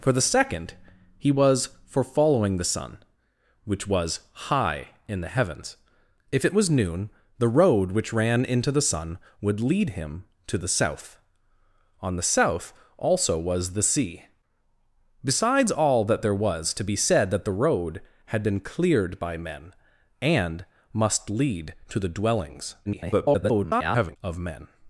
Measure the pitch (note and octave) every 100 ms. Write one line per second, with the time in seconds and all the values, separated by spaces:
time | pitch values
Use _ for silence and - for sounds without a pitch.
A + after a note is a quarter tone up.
0 | - B2+ - B3+ C4 E2 E2 - - -
1 | - - C#3+ C#3 C#3 C3 - - - C#3
2 | B2+ - D#3 C3+ G2+ F#2 F2+ - C2 -
3 | _ _ _ _ _ _ - G2 G2 F#2+
4 | E2 - _ - - C#3+ G2+ D2 - _
5 | - G2 E2+ C3+ G2+ - - - _ _
6 | _ _ _ C3+ - G3+ F#3+ C#3+ F#2 E2+
7 | G#2+ _ _ - A#2 B2 F#3 A2+ F#2 G2+
8 | G#2+ A2+ A2+ A#2+ B2+ B2 A#2+ C#3+ - D#2+
9 | E2 E2 - _ G2+ G#2 A#2+ F#3+ F3+ F2
10 | D2+ D#2+ - _ - G2 F2 - G2 C#2+
11 | - - _ _ _ _ _ _ _ _
12 | F#2+ F2+ - - G#3 F2 - - _ -
13 | C#3+ F3+ - E2 E2+ F2+ F#2 F#2+ - -
14 | G2 E2 - _ _ _ _ _ _ _
15 | _ _ B2+ - A3+ C#4 A#3+ - D#3 B2
16 | G#2 A2 G#2+ G2+ G#2+ E2 E2 - G2+ G2+
17 | - E3 G2 G2 - F#2+ D3+ A2+ E2+ D#2+
18 | - _ - A2+ G#2 G2+ - - F3+ C3+
19 | F2+ F#2 E2+ E2 E2 C#2+ E2 _ _ _
20 | _ _ C#3 D#3+ F2 E2 - _ _ G#2+
21 | A2 - - G#2 C#3+ F2 D#2 - - A2
22 | F#2 E2 A2 A2+ D2 B1 - - G#2 G2+
23 | E2+ G#2 - G2+ G2 A2 F2 A#3 D3+ A#2
24 | F2 - F#2+ E2+ F2 D2+ - _